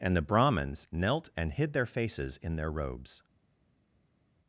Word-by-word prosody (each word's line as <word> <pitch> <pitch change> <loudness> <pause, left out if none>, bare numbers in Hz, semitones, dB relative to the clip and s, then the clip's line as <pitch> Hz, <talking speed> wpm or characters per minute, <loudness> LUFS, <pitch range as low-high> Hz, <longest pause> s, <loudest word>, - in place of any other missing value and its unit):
And 90 -1 +3
the - - +3
Brahmins 70 +1 +3
knelt 100 - 0
and 80 -1 -2
hid 150 +1 -1
their 135 -4 +3
faces 75 - -3
in 80 +2 -5
their 80 0 -3
robes. 65 -4 -7
80 Hz, 145 wpm, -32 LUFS, 70-110 Hz, -, And